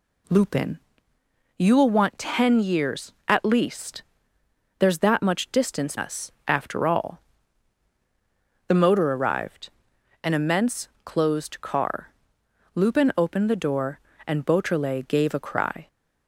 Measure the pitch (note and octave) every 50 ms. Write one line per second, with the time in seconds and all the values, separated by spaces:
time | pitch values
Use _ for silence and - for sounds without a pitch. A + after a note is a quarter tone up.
0 | _ _ _ _ _ _ E3+ G3+ G3+ - - - - - D#3 - _ _ _ _
1 | _ _ _ _ _ _ _ _ _ _ _ - F3+ G3 A#3+ C#4 C#4+ A#3+ G#3 G#3+
2 | G3+ - _ - - - - - B3 B3 A#3+ A3+ G#3 F#3+ F3+ D#3+ D3 C3+ - -
3 | - - _ _ _ - - - - A3 A3+ A#3+ E3+ - - - - - - -
4 | _ _ _ _ _ _ _ _ _ _ _ _ _ _ _ _ F#3+ F#3+ F3+ D#3+
5 | - G#3 A3+ - G3+ F#3+ F3+ - - _ - B3+ B3+ - - - C#3+ D3 - -
6 | - - - - - - _ _ _ - D3 C#3+ - - - - - D#3+ E3+ -
7 | - - - - _ _ _ _ _ _ _ _ _ _ _ _ _ _ _ _
8 | _ _ _ _ _ _ _ _ _ _ _ _ _ _ F#3 F3+ F3 F3 G3+ G3+
9 | E3+ C#3+ C3+ C3 C3 A2+ C#2+ B1+ A1 G#1+ _ _ - - _ _ _ _ _ _
10 | _ _ _ _ - E3 D#3+ D3+ D3+ D#3 E3 F#3 A3+ A#3+ - - - _ _ _
11 | _ - - E3 D#3 D#3 D3+ D3+ - - - - - - - C#3 B2+ - - -
12 | - _ _ _ _ _ _ _ _ _ _ _ _ _ _ F3 F#3 A3+ A#3 D4
13 | C#4+ C4 - - E3+ E3 - G3 G#3 G#3+ A#3 F#3+ - D3 C#3 C#3 C3+ C3+ D3 _
14 | _ _ _ _ - - D#3 D3+ C#3 - D#3+ F#3 - - F3+ D#3 C#3 C3+ C3+ C3
15 | C3+ - - D3 D3+ D3+ - C#3+ - - - - - - - - - _ _ _
16 | _ _ _ _ _